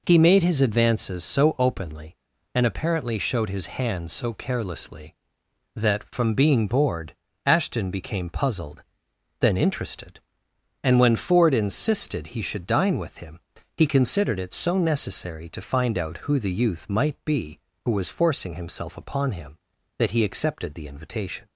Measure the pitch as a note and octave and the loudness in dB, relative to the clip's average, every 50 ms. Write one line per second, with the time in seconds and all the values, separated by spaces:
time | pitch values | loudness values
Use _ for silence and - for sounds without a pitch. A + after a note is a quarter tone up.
0 | _ - F3 E3 D#3+ E3 F#3+ G3 E3+ F3 E3+ C3 C3+ A#2 G#2 A#2+ A#2 A#2 A2+ G#2+ | _ 6 6 8 8 8 6 6 4 2 2 2 2 2 4 2 4 4 2 2
1 | - - F#2 F2+ - - - C#3 C#3+ D#3 - - B2+ B2+ - - F#2 D#2+ D#2 D2+ | 0 -2 -2 -2 -2 0 2 4 4 2 2 2 0 0 0 -2 -8 -8 -8 -12
2 | D#2 D#2+ _ _ _ _ _ _ _ _ _ B2 B2 A#2 - - - E3 E3+ D#3+ | -14 -16 _ _ _ _ _ _ _ _ _ 0 0 0 0 -2 -2 -2 -2 -2
3 | - A#2+ A2+ G#2 - - - A#2+ A2 G2 F#2 G2 F2 - - - B2+ A#2+ G2 F2 | -2 -4 -4 -2 -2 -2 0 -2 -2 -2 -2 -6 -6 -6 -6 -4 -2 -2 -2 -4
4 | E2+ E2 - - - A#2 A2 - - - B2+ A#2+ A2 F#2 E2 - - - D#2+ D#2 | -4 -4 -4 -4 -4 -4 -6 -6 -6 -4 -4 -2 -2 -4 -6 -8 -10 -12 -14 -16
5 | D2 - _ _ _ _ _ _ _ _ _ _ _ _ _ G#2+ G#2+ G#2+ G#2 G#2 | -16 -18 _ _ _ _ _ _ _ _ _ _ _ _ _ 0 2 2 2 2
6 | - _ - - A#2+ A2+ G#2+ A2+ C#3 D#3 C#3+ A#2 A2 F#2+ - C3+ D3 B2 F2 E2 | -4 _ -4 0 0 2 4 4 4 4 4 2 2 2 0 0 0 0 -2 -4
7 | E2+ F2 - _ _ _ _ _ _ C3+ D3+ E3+ - - - A#2 G2+ F2+ F2+ F#2+ | -8 -12 -16 _ _ _ _ _ _ 2 2 2 0 -2 -4 -4 -2 -2 -4 -4
8 | - - A2 F#2+ F2 E2 - - - C3+ G#2+ F2 D#2+ D2 D2 - - _ _ _ | -4 -4 -4 -4 -4 -4 -2 -2 -2 0 -2 -4 -6 -8 -10 -16 -20 _ _ _
9 | _ _ _ _ _ _ _ _ - A2+ F#2 F#2 C3 F#3+ - - F#2 - - - | _ _ _ _ _ _ _ _ 2 2 4 4 2 0 0 -2 -8 -8 -8 -12
10 | - - _ - _ _ _ _ _ _ _ _ _ _ _ _ - C3+ B2+ B2 | -14 -18 _ -20 _ _ _ _ _ _ _ _ _ _ _ _ 2 4 6 6
11 | B2 A#2+ A#2 G#2 - - F3+ F3 E3+ D#3+ C#3 A2+ G#2 G2+ - - - - G#3+ - | 6 6 4 2 2 2 4 6 6 6 4 2 0 0 -2 -2 0 0 0 0
12 | - - - F2 D#2+ - - A2+ G2 - - G2+ F2 - A2+ C3+ F3+ G3+ E3 A2 | 0 -2 -4 -8 -8 -6 -8 -6 -6 -4 -6 -8 -2 0 0 2 2 2 0 -2
13 | E2+ - _ - E2+ D#2+ E2 - _ _ _ - _ _ _ - D#3+ D3 - C3+ | -4 -8 _ -14 -16 -14 -16 -18 _ _ _ -20 _ _ _ 0 2 4 6 4
14 | B2+ - - G3+ G3+ D3+ G#2 F#2 F#2 F#2 - - - E3+ F3+ F#3+ E3+ D#3+ D3+ C#3+ | 4 4 2 0 0 0 0 -2 -4 -6 -4 -2 0 0 2 2 2 2 0 0
15 | - - - - - F2+ E2 D#2+ E2 E2 - - G2 - - B2+ B2+ B2 G#2+ F#2 | -2 -2 -2 -2 -4 -4 -6 -8 -10 -10 -10 -10 -6 -2 0 0 2 2 0 -2
16 | E2 D#2 E2 - - - D3 C3+ G#2 F#2+ F2+ G2 B2 A2+ F2 - - - G2 G#2+ | -2 -4 -6 -8 -2 0 0 0 0 0 0 2 0 0 0 -2 -4 -2 0 0
17 | C3 D3+ D3 _ _ - D3+ B2 D#2+ D2+ D2+ _ _ _ _ _ _ B2+ A2 G2 | 0 0 -2 _ _ -2 -2 -2 -2 -6 -12 _ _ _ _ _ _ 0 0 0
18 | F#2 - - - E3+ E3 D3 - - F2+ D#2 D#2+ E2+ D#2+ - - E2+ D#2+ - - | 0 -2 0 2 2 2 2 0 -6 -6 -6 -6 -6 -6 -6 -6 -6 -8 -8 -12
19 | - - - C#3 C#3 C3+ G2+ E2+ D2+ C#2+ D2+ _ _ _ _ _ _ _ _ - | -14 -6 -4 -2 -2 -2 -4 -4 -8 -12 -16 _ _ _ _ _ _ _ _ -2
20 | A#2+ G2 F#2+ A#2 G#2+ G2 - - - D#3 - - - D#2+ D2 D#2+ D2+ C#2+ C#2+ C#2+ | -2 0 2 2 0 2 0 0 0 0 -2 -4 -8 -8 -8 -8 -10 -10 -10 -12
21 | D#2 - - A2 G2+ F#2+ - - - _ _ | -12 -8 -6 -6 -6 -6 -8 -12 -14 _ _